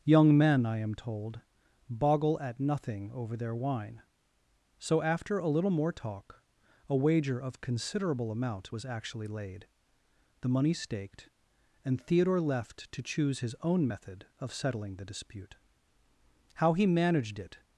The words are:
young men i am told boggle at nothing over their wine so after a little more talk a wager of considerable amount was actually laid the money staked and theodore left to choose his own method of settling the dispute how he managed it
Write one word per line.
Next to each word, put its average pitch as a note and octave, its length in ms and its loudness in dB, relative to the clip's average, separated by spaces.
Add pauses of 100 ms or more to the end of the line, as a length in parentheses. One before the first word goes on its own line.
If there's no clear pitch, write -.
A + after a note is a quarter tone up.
young D3+ 300 10
men D3 300 6
i A2+ 140 -2
am A2 160 -4
told A2 460 -10 (460)
boggle D3 520 2
at B2+ 200 -8
nothing B2 540 -2
over A#2 240 -6
their A#2 160 -4
wine A#2 480 -4 (800)
so D#3+ 240 2
after E3 340 -2
a E3+ 120 -2
little E3 200 2
more D#3+ 220 0
talk - 500 -12 (480)
a C#3+ 60 2
wager C#3 440 2
of C3 240 -8
considerable B2 720 -4
amount A2 420 -4
was A2 140 -8
actually A2+ 420 -8
laid G2+ 420 -10 (720)
the B2+ 80 0
money C3+ 240 2
staked - 560 -10 (520)
and B2+ 160 0
theodore F3+ 440 2
left C3+ 500 -4
to C3 100 -10
choose C#3+ 380 -4
his A#2+ 220 -6
own E3 260 0
method G2+ 400 -8 (140)
of C3 120 -8
settling G#2 440 -6
the G2 80 -12
dispute F#2+ 500 -14 (1000)
how E3 160 4
he G3 160 4
managed E3+ 500 2
it F2+ 200 -12 (200)